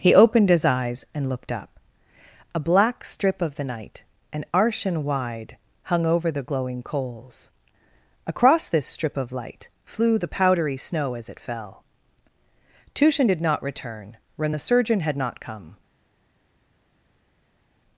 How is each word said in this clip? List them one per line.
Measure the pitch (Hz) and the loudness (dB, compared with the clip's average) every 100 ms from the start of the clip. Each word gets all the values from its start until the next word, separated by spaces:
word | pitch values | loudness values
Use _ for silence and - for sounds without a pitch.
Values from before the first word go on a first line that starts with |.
He | 180 | 8
opened | 170 226 233 196 | 8 8 6 4
his | 170 | 4
eyes | 160 127 123 123 - | 4 0 -2 -6 -8
and | 151 135 | -6 -4
looked | 127 - | -4 -6
up. | 113 - _ _ _ _ _ - - _ | -8 -8 _ _ _ _ _ -20 -20 _
A | 165 | -4
black | 151 180 226 - | 2 4 4 0
strip | - - 196 - | -10 0 0 0
of | 165 | -4
the | 139 | -4
night, | 135 113 78 - _ _ _ | -6 -6 -10 -16 _ _ _
an | 151 - | -8 -2
arshin | 180 226 220 196 165 | 0 2 0 -2 -2
wide, | 143 139 123 117 110 - _ _ | -2 -2 -4 -6 -12 -18 _ _
hung | - 175 165 | -2 0 2
over | 170 165 | 2 0
the | 143 | -4
glowing | 123 139 127 123 | -2 -2 -2 -6
coals. | - 143 127 117 127 - - _ _ _ _ _ _ _ | -4 -4 -4 -8 -14 -14 -14 _ _ _ _ _ _ _
Across | - - 247 320 - | -10 4 4 4 2
this | 160 - | -2 -2
strip | - 151 | -4 -4
of | - 123 | -4 -6
light | 123 113 - - _ | -6 -8 -14 -20 _
flew | - - 233 220 | -16 -2 0 2
the | 170 | -2
powdery | - 185 180 156 | 2 2 4 0
snow | 135 - 165 139 | -4 -4 -2 -4
as | 123 113 | -6 -10
it | - | -14
fell. | - 117 104 - _ _ _ _ _ _ _ _ _ _ _ | -10 -8 -10 -18 _ _ _ _ _ _ _ _ _ _ _
Tushin | - 311 285 | 2 2 4
did | 240 170 | 2 2
not | 165 147 | 0 -2
return; | 139 - 123 110 104 113 _ - | -4 -8 -10 -12 -14 -20 _ -6
when | 151 | -4
the | 151 | -2
surgeon | - 240 233 208 | 2 2 2 0
had | 156 | 0
not | 139 127 - | -2 -4 -6
come. | - 110 80 101 _ _ _ _ _ _ _ _ _ _ _ _ _ _ _ _ _ _ _ _ _ | -12 -12 -14 -20 _ _ _ _ _ _ _ _ _ _ _ _ _ _ _ _ _ _ _ _ _